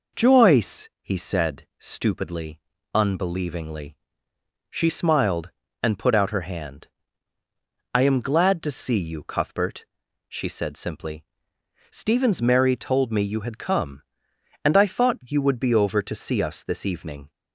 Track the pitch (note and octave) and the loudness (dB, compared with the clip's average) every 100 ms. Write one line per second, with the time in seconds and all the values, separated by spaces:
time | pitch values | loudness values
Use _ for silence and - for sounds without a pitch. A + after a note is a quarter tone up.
0 | _ - A#3+ C4 A3 C3+ - - - _ | _ 2 6 8 8 6 4 -2 -6 _
1 | - F#2 - F#2+ E2 C#2 _ _ - - | -6 -2 0 0 0 -4 _ _ -6 0
2 | A2+ F#2 E2+ E2+ D#2 D#2 _ _ _ G#2+ | 0 0 -4 -4 -8 -12 _ _ _ 0
3 | G#2 F#2 F2+ F2+ F2 E2+ D#2 D#2 D2 - | 0 0 -2 -2 -4 -4 -6 -8 -10 -16
4 | _ _ _ _ _ _ _ - E3 - | _ _ _ _ _ _ _ -4 0 2
5 | E3 D3+ G#2+ E2+ E2+ _ _ _ A#2 G#2 | 2 2 2 0 -6 _ _ _ -2 0
6 | C3 G#2+ G2 G#2 D#2+ F2 D2 C#2 - _ | 2 2 2 -2 -4 -8 -8 -14 -20 _
7 | _ _ _ _ _ _ _ _ _ B2+ | _ _ _ _ _ _ _ _ _ 0
8 | C#3 C3 A#2 D#3 F#3 F3+ D3+ - - A2+ | 2 2 0 0 2 0 -2 -2 0 0
9 | E2 D#2 - - D#2 - F2+ - _ _ | -2 -8 -6 -4 -4 -2 -4 -6 _ _
10 | _ _ _ - F2+ - D#2 D2 F2+ D#2+ | _ _ _ -8 -6 -4 -4 -4 -6 -6
11 | D#2+ D#2 _ _ _ _ _ _ _ - | -8 -10 _ _ _ _ _ _ _ -4
12 | - B3 B3+ F3+ A#2+ B2+ C3 B2+ - C3 | 0 2 2 2 2 2 2 0 -2 0
13 | B2+ A2 G2+ G#2+ G#2+ A2 - F#3 D2+ C#2 | 0 0 -2 -4 -6 -10 -2 -2 -2 -10
14 | _ _ _ _ _ _ D3 F#3 G3+ - | _ _ _ _ _ _ 2 2 2 2
15 | B3 - - D3 C#3 B2 B2+ A2+ G2+ G#2 | 0 0 -4 0 0 0 2 2 2 0
16 | - - - A#2+ D#2+ - - F2+ G2+ E2+ | -2 -2 0 0 0 -4 -4 -2 -2 -4
17 | D#2+ C#2+ C#2 _ _ | -8 -12 -14 _ _